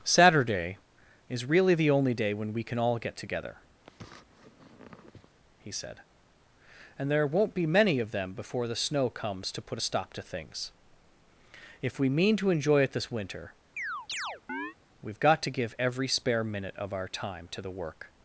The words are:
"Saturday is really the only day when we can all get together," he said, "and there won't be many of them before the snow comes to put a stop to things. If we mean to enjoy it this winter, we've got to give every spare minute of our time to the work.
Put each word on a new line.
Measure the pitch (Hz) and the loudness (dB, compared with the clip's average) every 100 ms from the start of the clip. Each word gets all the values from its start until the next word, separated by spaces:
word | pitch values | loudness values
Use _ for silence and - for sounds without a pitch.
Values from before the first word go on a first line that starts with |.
"Saturday | - - 175 156 117 98 85 95 _ _ - _ _ | 4 8 10 8 2 0 -2 -8 _ _ -20 _ _
is | 123 | -8
really | 123 170 185 | 2 4 6
the | 165 151 | 4 6
only | 139 135 | 6 4
day | 117 104 | 2 0
when | 104 107 | 0 -2
we | 110 | -4
can | 113 120 | -4 0
all | 120 117 | 0 0
get | 110 | -4
together," | - 104 87 64 - - _ - _ - 55 60 - - - - - - - - - - _ _ _ | -8 -6 -6 -6 -14 -20 _ -20 _ -20 -20 -20 -20 -20 -20 -20 -20 -20 -20 -20 -20 -20 _ _ _
he | 107 | -12
said, | - - - - _ _ _ _ _ - - - - | -10 -10 -14 -20 _ _ _ _ _ -20 -20 -20 -6
"and | 139 | 0
there | 147 147 | 2 2
won't | 165 220 | 2 0
be | - 165 | 0 2
many | 180 214 135 | 4 4 2
of | 107 | 0
them | 101 95 | -2 -4
before | 95 - 127 120 | -8 -6 -4 -4
the | 113 | -4
snow | - 147 123 | -2 0 0
comes | - 110 95 - | -2 -6 -6 -8
to | - | -10
put | - 113 | -10 -6
a | - | -4
stop | 107 92 | -4 -4
to | - | -12
things. | - 90 69 - - _ _ - _ _ _ _ - - - - | -10 -10 -10 -12 -12 _ _ -20 _ _ _ _ -20 -20 -20 -6
If | 127 - | -6 0
we | 135 | 2
mean | 143 196 214 | 4 4 4
to | 196 | 2
enjoy | 165 135 143 | 2 4 4
it | 135 | 4
this | 123 - | 0 -4
winter, | 120 95 85 85 - _ 1077 880 1077 960 1077 988 - - - - - _ _ | -6 -6 -10 -14 -18 _ -10 -8 -8 -8 -8 -8 -10 -10 -8 -8 -12 _ _
we've | 113 104 | -12 2
got | 147 156 | 2 2
to | - | 0
give | 131 113 - | -4 -6 -2
every | 127 123 131 | -4 -2 -4
spare | - 131 117 | -2 0 0
minute | 110 104 95 - | -2 -4 -8 -8
of | 98 | -6
our | 95 92 | -6 -6
time | - 107 87 85 | -8 -8 -10 -12
to | - | -10
the | 95 | -10
work. | 92 82 - - _ | -8 -8 -10 -20 _